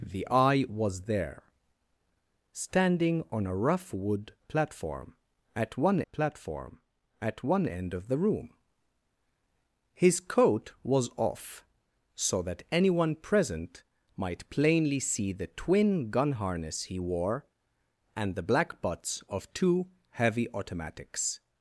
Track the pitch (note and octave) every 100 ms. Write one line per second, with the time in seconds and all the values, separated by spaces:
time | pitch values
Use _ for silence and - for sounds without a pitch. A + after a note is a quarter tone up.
0 | F#2+ F#2 - B2+ C3 C#3 A#2+ G#2+ G#2+ F#2
1 | G2 G#2+ D2+ - _ _ _ _ _ _
2 | _ _ _ _ _ - - F#3 F#3 F3+
3 | E3 E3 - A2+ F#2+ F#2 B2 F#3 - G2+
4 | G2+ G#2 G#2+ _ - D3+ D3+ - D#2+ C#2
5 | - _ _ _ _ - A2 - E3+ F#3+
6 | - - D3+ - - C#2+ B1+ - _ _
7 | _ _ A2 - B2 G3 C#3+ F2 F2+ F2+
8 | G#2 C3+ G#3 B2 - _ _ _ _ _
9 | _ _ _ _ _ _ _ _ _ -
10 | F3+ F3 - - A#3+ A2 - - A#2 C3+
11 | A#2+ - A2+ - - - _ _ _ _
12 | _ - - G2 F2 F2 - E3 F#3+ E3+
13 | D#3+ D#3 - G#3 C3+ D#2+ E2 - _ _
14 | _ - F#2 E2+ - - D3+ E3 D3+ C#3
15 | - - G2 F#2 F2 - - G3 G#3 F#3
16 | A2+ A2+ D3 A#2+ F#2+ F2 D#2+ - - F#2
17 | F2+ F2 F2+ B2 _ _ _ _ _ _
18 | _ - G#2 F#2 F2 C3 E3+ - F#2+ E2+
19 | - - - G2 - - F#3 F3+ F3+ _
20 | _ - A#2 A2+ A#2 G2+ - F2 D#2 -
21 | - - - - _ _